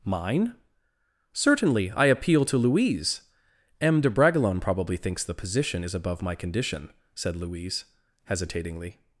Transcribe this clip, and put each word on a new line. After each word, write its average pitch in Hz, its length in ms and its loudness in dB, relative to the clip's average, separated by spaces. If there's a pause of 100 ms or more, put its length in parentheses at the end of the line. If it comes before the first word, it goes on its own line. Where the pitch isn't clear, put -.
"Mine?" 101 520 -2 (760)
"Certainly; 139 600 2
I 139 160 2
appeal 143 380 4
to 135 120 0
Louise." 127 640 2 (580)
"M. 156 220 4
de 139 80 2
Bragelonne 131 500 4
probably 92 380 -2
thinks 90 260 -4
the - 120 -6
position 98 480 -4
is 87 100 -6
above 90 300 -4
my 90 100 -4
condition," 87 560 -6 (240)
said 87 220 -4
Louise, 87 500 -8 (380)
hesitatingly. 85 760 -6 (220)